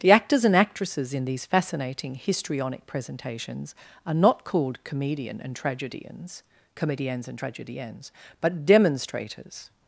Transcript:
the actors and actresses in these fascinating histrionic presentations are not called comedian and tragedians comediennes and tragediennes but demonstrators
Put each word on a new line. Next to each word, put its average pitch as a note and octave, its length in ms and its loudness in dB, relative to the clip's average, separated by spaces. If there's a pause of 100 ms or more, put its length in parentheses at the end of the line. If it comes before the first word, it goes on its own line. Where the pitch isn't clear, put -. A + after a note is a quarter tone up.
the F#3 100 8
actors A3+ 320 6
and G#3 120 6
actresses F3+ 580 0
in C3 120 -2
these C3 200 -6
fascinating C#3 680 -4
histrionic C3+ 720 -4
presentations C3 880 -10 (280)
are D#3+ 120 -4
not F#3 280 6
called C3+ 400 -2
comedian C#3 560 -4
and B2+ 160 -10
tragedians C3+ 880 -8 (340)
comediennes C3 520 -4
and B2 120 -12
tragediennes B2 760 -10 (280)
but E3 240 0
demonstrators D3+ 1040 2 (160)